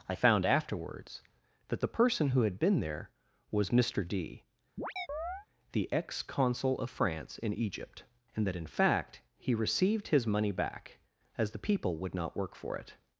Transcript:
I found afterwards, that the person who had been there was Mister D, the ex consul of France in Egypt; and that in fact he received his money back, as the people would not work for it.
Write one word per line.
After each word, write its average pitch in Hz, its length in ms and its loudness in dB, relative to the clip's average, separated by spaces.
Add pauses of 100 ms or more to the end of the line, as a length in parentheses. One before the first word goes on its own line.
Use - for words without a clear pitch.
I - 60 0
found 104 300 4
afterwards, 90 760 -2 (460)
that - 120 -2
the - 80 0
person 226 420 2
who 127 140 4
had 98 160 2
been 180 220 4
there 78 300 -4 (420)
was 104 200 2
Mister 120 320 4
D, 90 400 -4 (1300)
the - 180 -2
ex - 320 -4
consul 131 560 0
of 123 100 -4
France 82 520 -2
in 104 160 -2
Egypt; - 500 -6 (320)
and 107 100 2
that 90 100 0
in 82 100 -4
fact 127 560 0 (160)
he - 160 0
received 190 540 0
his 120 180 4
money 104 260 2
back, - 480 -6 (380)
as 110 140 0
the - 60 -10
people 104 380 0
would 90 180 -4
not 87 220 -2
work 95 180 -4
for 52 220 -6
it. - 200 -12 (240)